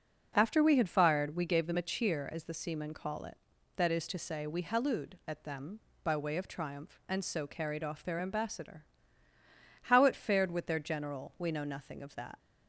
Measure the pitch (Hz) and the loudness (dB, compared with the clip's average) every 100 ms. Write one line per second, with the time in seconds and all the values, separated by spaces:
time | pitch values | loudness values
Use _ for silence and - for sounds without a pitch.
0 | _ _ _ - 226 311 311 277 196 - | _ _ _ 2 4 6 6 6 4 6
1 | 170 151 147 165 175 170 160 175 175 - | 6 6 0 -2 2 2 2 -2 -2 -2
2 | 226 151 139 165 - 165 - 156 151 156 | 0 0 -4 -8 -8 -8 -6 -4 -6 -6
3 | 151 151 - - _ _ _ - 175 165 | -8 -6 -10 -14 _ _ _ 0 2 2
4 | - 175 - 156 151 170 165 226 269 202 | -2 -8 -6 -6 -2 -4 0 0 0 -2
5 | 135 180 - 151 - 139 143 214 _ _ | -4 -12 -10 -10 -8 -8 -8 -12 _ _
6 | - 151 147 156 190 - 147 143 147 - | -2 0 0 -4 -4 -6 -6 -6 -12 -18
7 | - 190 - 165 147 - 156 151 156 156 | -6 -4 -2 -4 -6 -4 -4 -2 -4 -6
8 | - 170 185 214 220 - 220 151 _ _ | -6 -4 -2 -2 -4 -6 -12 -16 _ _
9 | _ _ _ _ _ - - - - 247 | _ _ _ _ _ -20 -20 -20 4 8
10 | - - - 196 190 170 - 160 151 156 | 8 4 2 2 2 -2 -2 -4 -2 -4
11 | 147 139 143 _ 175 156 147 143 - 147 | -4 -6 -10 _ -2 -2 -4 -8 -10 -12
12 | 139 - 120 - _ _ | -10 -10 -10 -14 _ _